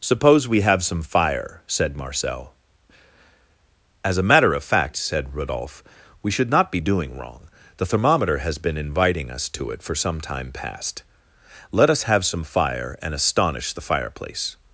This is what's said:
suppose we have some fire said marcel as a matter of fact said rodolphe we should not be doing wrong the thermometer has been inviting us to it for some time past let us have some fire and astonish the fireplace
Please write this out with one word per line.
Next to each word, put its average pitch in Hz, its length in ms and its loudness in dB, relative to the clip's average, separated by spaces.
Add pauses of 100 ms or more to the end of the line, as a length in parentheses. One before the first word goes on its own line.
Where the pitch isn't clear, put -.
suppose 143 440 6
we 113 140 4
have 95 220 4
some 85 200 -4
fire 76 640 0
said 76 280 -2
marcel 65 600 -6 (1500)
as 95 120 0
a 92 60 2
matter 123 320 6
of 71 80 -4
fact 85 320 0
said 69 400 -4
rodolphe 67 480 -6 (400)
we 107 80 0
should 120 180 0
not 165 220 2
be 87 80 -2
doing 80 400 0
wrong 60 320 -14 (260)
the 90 100 -2
thermometer 110 520 2
has 73 200 -2
been 78 200 -2
inviting 78 520 0
us 64 200 -8
to 62 220 -6
it - 120 -10
for 82 120 -4
some 82 260 -4
time 65 320 -8
past - 500 -10 (680)
let 151 180 6
us 151 140 0
have 104 200 2
some 85 200 -4
fire 64 580 -2
and 78 120 -6
astonish 73 600 0
the - 140 -14
fireplace - 680 -6 (180)